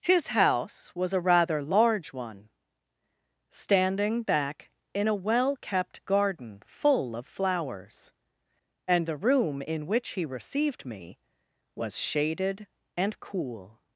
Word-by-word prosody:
His 360 -3 +4
house - - +1
was 180 +1 -2
a 190 - +3
rather 175 -3 +4
large 200 +3 +2
one 110 -5 -9 1.0
standing 200 +4 +1
back 145 -8 -1 0.2
in 205 +2 +1
a 210 -3 0
well 250 +7 +2
kept 185 -5 -4
garden 180 - 0
full 260 - +1
of 120 +3 -7
flowers, 165 - -4 0.7
and 175 -2 +3
the 160 -2 -3
room 215 - +2
in 155 -1 -4
which 235 +6 0
he 180 -4 -3
received 270 - -3
me 100 -9 -11 0.6
was - - -4
shaded 190 +7 -1 0.3
and 195 +4 -1
cool. 115 - -7
180 Hz, 125 wpm, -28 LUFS, 140-210 Hz, 1.0 s, His